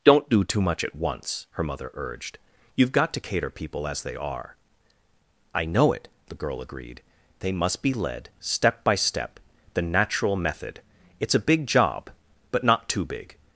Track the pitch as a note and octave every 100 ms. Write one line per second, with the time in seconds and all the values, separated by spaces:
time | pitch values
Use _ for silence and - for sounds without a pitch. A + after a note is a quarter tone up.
0 | - D3 - A2 F#2+ G#2+ F#2 E2 - D2+
1 | D#2+ A#1+ - - - - D#2+ C2+ C2 -
2 | C2 A#1 - - _ _ _ - B2+ C#3
3 | D#3+ - - F2+ C#2 - D#2 D2 D2 C#2+
4 | C#2 B1 C#2+ B1+ A1+ - _ _ _ _
5 | _ _ _ _ _ - E2 G2 C#3+ A#1
6 | - _ _ D#2+ D2+ C2 C2+ C2+ A#1 -
7 | _ _ _ _ F#2+ F#2+ F2 - C3+ B2+
8 | D2+ A#1+ - _ - - A#2 - - G2+
9 | - - A1+ - _ _ _ - E2+ F2+
10 | G#2+ - A2 G2 D#2+ - A1 - _ _
11 | _ _ A2+ A#2 B2+ D#3+ C3+ C3 F#2+ G1+
12 | - - _ _ _ - A#2+ A2+ - G2+
13 | D#2+ - - - _